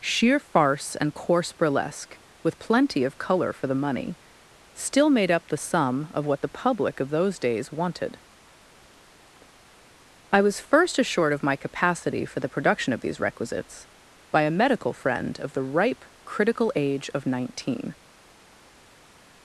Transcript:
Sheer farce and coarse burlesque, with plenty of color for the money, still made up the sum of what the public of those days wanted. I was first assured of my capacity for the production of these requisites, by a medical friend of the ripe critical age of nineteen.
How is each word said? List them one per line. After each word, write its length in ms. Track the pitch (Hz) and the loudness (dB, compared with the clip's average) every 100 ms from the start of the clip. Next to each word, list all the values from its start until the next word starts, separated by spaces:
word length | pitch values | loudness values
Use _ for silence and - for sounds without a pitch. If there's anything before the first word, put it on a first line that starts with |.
Sheer 360 | - - 233 285 | -2 2 4 2
farce 560 | - 175 143 143 - | 2 4 4 2 -6
and 180 | - 151 | -4 -4
coarse 400 | - - 175 170 | -2 0 0 0
burlesque, 720 | - 160 139 - - - - - - | -2 0 0 -2 -10 -16 -20 -20 -4
with 200 | 165 - | -4 -4
plenty 420 | - 233 277 147 | 2 2 4 2
of 160 | 131 - | -2 -2
color 340 | - 185 107 | -2 0 0
for 140 | - 135 | -4 -4
the 80 | |
money, 420 | 135 143 127 - - - - - - - | -2 -2 -4 -6 -12 -18 -20 -20 -20 -20
still 360 | - - 277 302 | -12 -2 2 4
made 200 | 254 185 | 4 4
up 200 | 170 - | 0 0
the 80 | 147 | -6
sum 520 | - 175 135 127 151 | 0 2 2 0 -4
of 100 | 143 | -4
what 160 | 147 139 | -2 -2
the 140 | 143 | -4
public 460 | - 247 240 113 - | -2 -2 0 -2 -2
of 100 | 135 | -4
those 300 | 156 196 185 | 0 -2 0
days 340 | 120 113 131 | -2 -2 -4
wanted. 460 | 147 175 - - - - - - - - - - - - - - - - - - - - - - - - | -4 -4 -4 -8 -10 -20 -20 -20 -20 -20 -20 -20 -20 -20 -20 -20 -20 -20 -20 -20 -20 -20 -20 -20 -20 2
I 120 | 202 | 4
was 180 | 202 202 | 4 0
first 380 | - 294 359 - | 2 4 4 2
assured 340 | 240 - 156 | 0 2 2
of 100 | 147 | 2
my 140 | 147 135 | 0 -2
capacity 680 | - - 175 170 147 127 - | -6 0 0 0 -2 -4 -4
for 140 | - | -4
the 80 | 139 | -4
production 440 | - 147 208 - | 0 2 2 -2
of 80 | 110 | -2
these 180 | 73 - | -4 -2
requisites, 680 | 98 - 117 - - - - - - - - | -4 -4 -6 -6 -8 -18 -20 -20 -20 -20 0
by 120 | 156 | 2
a 80 | 151 | 2
medical 420 | 170 269 - 120 | 2 2 2 -2
friend 460 | - 135 123 123 - | -2 -2 -2 -4 -6
of 160 | 139 | -6
the 80 | 139 | -6
ripe 420 | 131 151 226 - - - | -2 0 0 -2 -12 -20
critical 480 | - - 208 233 220 | -12 -2 0 2 0
age 340 | - 143 139 - | 0 0 -2 -4
of 100 | 143 | -6
nineteen. 720 | 131 127 123 - - - - - - - - - - - - - - - - - - - | -4 -4 -6 -6 -6 -6 -8 -12 -20 -20 -20 -20 -20 -20 -20 -20 -20 -20 -20 -20 -20 -20